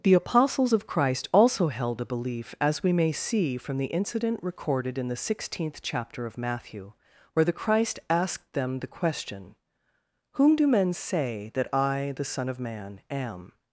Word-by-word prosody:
The 190 Hz, -, +7 dB
Apostles 250 Hz, +5 st, +4 dB
of 220 Hz, -1 st, +2 dB
Christ 135 Hz, -5 st, 0 dB
also 210 Hz, -3 st, +7 dB
held 120 Hz, -3 st, -3 dB
a -, -, -3 dB
belief 120 Hz, -1 st, -5 dB
as 150 Hz, +1 st, +1 dB
we 180 Hz, -, +4 dB
may 165 Hz, -2 st, +3 dB
see 160 Hz, -, 0 dB
from 135 Hz, +2 st, -5 dB
the 135 Hz, -, -1 dB
incident 225 Hz, -, -1 dB
recorded 135 Hz, -8 st, -3 dB
in 125 Hz, -1 st, -3 dB
the 125 Hz, -, -3 dB
sixteenth 165 Hz, -, -4 dB
chapter 120 Hz, 0 st, -4 dB
of 115 Hz, 0 st, -9 dB
Matthew 120 Hz, -4 st, -6 dB, 0.4 s
where 160 Hz, 0 st, +4 dB
the 175 Hz, -, +2 dB
Christ 220 Hz, +4 st, +1 dB
asked 170 Hz, +1 st, 0 dB
them 130 Hz, -2 st, -2 dB
the -, -, -7 dB
question: 105 Hz, -, -4 dB, 0.8 s
"Whom 295 Hz, +2 st, +6 dB
do 300 Hz, -1 st, +4 dB
men 195 Hz, -9 st, +4 dB
say 120 Hz, -, -3 dB
that 130 Hz, -1 st, -2 dB
I 135 Hz, +1 st, +1 dB
the 140 Hz, -, -4 dB
Son 130 Hz, -2 st, -3 dB
of 130 Hz, -1 st, -5 dB
Man 105 Hz, -5 st, -8 dB
am?" 115 Hz, -10 st, -6 dB
140 Hz, 175 wpm, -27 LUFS, 120-180 Hz, 0.8 s, The